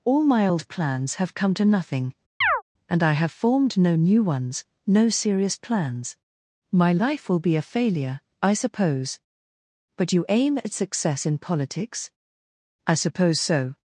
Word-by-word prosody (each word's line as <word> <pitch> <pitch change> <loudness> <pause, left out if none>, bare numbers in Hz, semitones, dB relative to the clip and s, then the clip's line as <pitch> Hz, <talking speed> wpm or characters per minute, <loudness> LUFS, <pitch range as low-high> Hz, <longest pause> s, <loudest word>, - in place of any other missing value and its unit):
All 275 +5 +3
my 240 -9 +4
old 175 -4 0
plans 135 -6 -3
have 185 -2 -3
come 195 0 +1
to 205 - +1
nothing, 155 -11 +1 0.8
and 175 -1 +1
I 155 -1 +4
have 160 +1 +1
formed 245 - +1
no 175 -3 +4
new 195 +8 +5
ones, 130 -8 -3 0.2
no 215 +3 +5
serious 195 -3 +1
plans. 135 - -4 0.6
My 175 -2 +5
life 235 +9 0
will 180 -2 +2
be 165 0 +1
a 155 - 0
failure, 150 - -2 0.2
I 195 +2 +3
suppose.' 175 - -2 0.8
'But 185 -1 0
you 175 -2 +3
aim 270 +7 +3
at 220 -3 -8
success 170 -7 -2
in 150 -1 0
politics?' 165 - -5 0.8
'I 170 - +4
suppose 165 -1 +2
so. 135 -5 0
175 Hz, 155 wpm, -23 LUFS, 150-210 Hz, 0.8 s, new